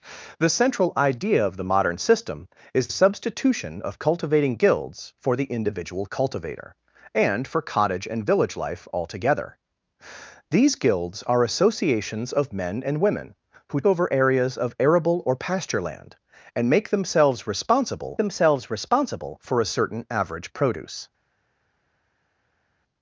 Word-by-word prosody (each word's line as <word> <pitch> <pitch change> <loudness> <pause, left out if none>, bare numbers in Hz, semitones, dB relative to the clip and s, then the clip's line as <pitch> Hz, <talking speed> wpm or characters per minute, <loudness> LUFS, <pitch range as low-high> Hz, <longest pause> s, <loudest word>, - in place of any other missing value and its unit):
The 165 +1 +4
central 205 0 +2
idea 140 - +2
of 95 -1 -4
the 95 -1 -6
modern 95 -2 +2
system 230 - +1 0.3
is 130 - +1
substitution 230 +6 +1
of - - -8
cultivating 150 -4 +1
guilds - - 0
for 125 - 0
the 140 +2 -2
individual 100 - -5
cultivator, 130 +6 -5 0.4
and 130 +2 +2
for 160 -1 -2
cottage 100 -6 -1
and 110 0 -5
village - - +2
life - - -7
altogether. - - -2 0.9
These 265 - +5
guilds 90 +3 -1
are 120 0 +3
associations 115 - 0
of 145 -6 0
men 95 +6 -5
and 140 +4 -2
women 205 0 0 0.4
who 145 - -1
over 185 -3 +3
areas 130 -1 +2
of 125 -1 -3
arable 170 +2 +3
or 130 - +2
pasture 185 +8 -3
land, - - -10 0.4
and 120 0 0
make 210 - +3
themselves 155 - +2
responsible 230 - -1
themselves 165 - +2
responsible 240 - -2
for - - 0
a - - -1
certain - - -2
average - - -4
produce. - - -3
135 Hz, 130 wpm, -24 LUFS, 110-185 Hz, 0.9 s, These